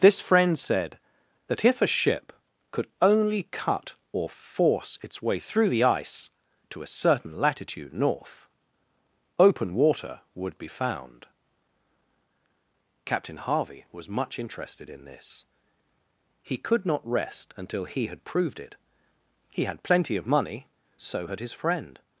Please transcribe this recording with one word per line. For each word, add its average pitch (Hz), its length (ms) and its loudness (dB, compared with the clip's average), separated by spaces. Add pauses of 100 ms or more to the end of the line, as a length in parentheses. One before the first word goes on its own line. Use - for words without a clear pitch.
This 196 180 8
friend 180 380 4
said 92 400 -2 (480)
that - 180 -2
if 247 160 4
a 214 80 4
ship - 460 0 (380)
could - 160 -4 (160)
only 208 480 4
cut - 420 -4 (180)
or 85 180 -4
force - 760 0
its - 180 -14
way 110 160 0
through 214 320 2
the 120 140 4
ice 95 480 0 (400)
to 80 100 -10
a 73 60 -8
certain 104 520 0
latitude 78 540 -2
north, - 540 -2 (880)
open 117 380 4
water 117 460 0 (120)
would 92 240 -6
be 78 100 -12
found. 67 600 -8 (1800)
Captain 85 320 -4
Harvey 117 540 -4
was 87 260 -8
much 127 220 -6
interested 78 500 -12
in 69 160 -16
this. - 400 -14 (960)
He - 160 -10
could 220 260 0
not 165 240 -2
rest - 480 -4
until 95 300 -6
he 123 220 -2
had 80 160 -12
proved 175 360 -4
it. - 180 -16 (760)
He 147 140 -2
had 87 180 -8
plenty 180 320 2
of 87 100 -4
money, 117 440 -2 (280)
so 90 300 -6
had 98 120 -8
his 120 140 -10
friend. 139 480 -6 (180)